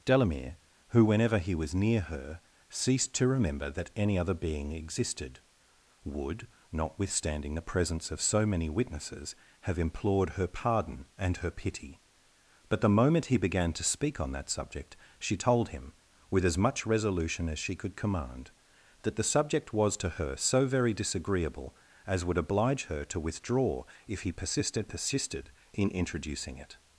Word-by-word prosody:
Delamere, 85 - +3 0.3
who, 115 -1 +8
whenever 110 +1 +5
he 100 -2 -2
was 80 +1 -3
near 110 +4 +3
her, 80 -1 -9 0.3
ceased 130 0 +2
to 125 - +5
remember 80 - +1
that 70 - -7
any 105 -2 +2
other 90 +2 +1
being 75 -4 -4
existed; 80 -5 -4 0.6
would, 70 -1 -6 0.2
notwithstanding 80 -3 -2
the 80 - -4
presence 85 -1 -1
of - - -7
so 105 0 +5
many 90 -6 0
witnesses, 75 - -4 0.3
have - - -3
implored 95 +3 +1
her 95 -2 -1
pardon 90 - -1
and 90 -2 0
her - - -4
pity; - - -8 0.7
but - - 0
the 105 -3 +6
moment 145 +6 +6
he 125 - +5
began 90 -6 +1
to 85 - -6
speak 145 - +1
on 65 - -3
that 70 0 -8
subject, - - -5 0.2
she - - -1
told 120 -3 +3
him, - - -12 0.4
with 95 -1 +4
as 90 -1 +3
much 105 +5 +2
resolution 95 -7 +1
as 75 -1 -4
she 95 - -2
could 95 +2 -8
command, 70 - -4 0.5
that - - -2
the - - +2
subject 150 +1 +2
was 105 -4 +3
to - - -3
her 65 - -4
so 130 - +4
very 125 -4 +2
disagreeable, 95 -5 -2 0.3
as 95 -2 0
would 90 0 +1
oblige 105 - +2
her 75 -1 -5
to 90 - -4
withdraw 80 - -1 0.2
if - - -6
he - - -2
persisted - - -1
persisted - - -2 0.2
in 100 -1 +1
introducing 90 -7 -4
it. 75 +1 -16
95 Hz, 160 wpm, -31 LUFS, 80-110 Hz, 0.7 s, who